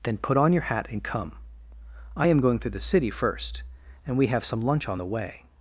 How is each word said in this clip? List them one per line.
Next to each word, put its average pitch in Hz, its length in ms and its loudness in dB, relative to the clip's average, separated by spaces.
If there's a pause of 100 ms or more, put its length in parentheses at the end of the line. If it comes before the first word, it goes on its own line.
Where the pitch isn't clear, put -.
"Then 110 140 0
put 135 200 0
on 156 160 6
your 175 100 2
hat 110 260 -4
and 110 140 -6
come. 90 300 -6 (840)
I 170 100 2
am 160 140 6
going 123 200 4
through 117 120 -4
the 98 100 -6
City 143 300 2
first, - 520 -4 (440)
and 127 100 -2
we 131 120 4
have 120 160 0
some 117 180 -2
lunch 143 260 0
on 95 100 -4
the 90 80 -6
way. 101 420 -8 (140)